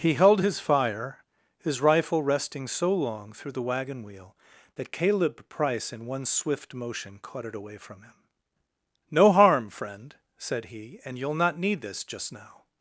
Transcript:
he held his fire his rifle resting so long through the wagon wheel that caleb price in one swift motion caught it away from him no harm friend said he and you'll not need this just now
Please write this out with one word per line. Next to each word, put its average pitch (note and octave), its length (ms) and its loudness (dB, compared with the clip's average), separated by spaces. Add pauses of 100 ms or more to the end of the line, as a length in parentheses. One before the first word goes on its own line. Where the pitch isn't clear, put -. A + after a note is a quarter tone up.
he E3 140 2
held G3 260 6
his C3 200 0
fire B2+ 640 0 (320)
his C3+ 240 -4
rifle D#3 400 4
resting C#3 460 -2
so F3+ 260 -2
long A2+ 400 -4
through - 180 -10
the C3 100 -4
wagon B2+ 400 -4
wheel G2 320 -16 (420)
that - 180 -8
caleb F3+ 560 0
price C3 420 -2
in A#2 140 -12
one C3 200 -6
swift - 480 -4
motion A#2+ 460 -10
caught - 260 -12
it A2 80 -10
away G#2 260 -12
from G2+ 240 -18
him A#2 100 -20 (1000)
no F#3 220 8
harm E3+ 360 6
friend G#2 460 -12 (220)
said A#2 300 -6
he A#2 380 -14
and B2+ 140 -10
you'll C#3+ 160 -4
not E3+ 240 0
need F#3 220 -2
this G2+ 240 -10
just - 280 -10
now G2+ 340 -20 (160)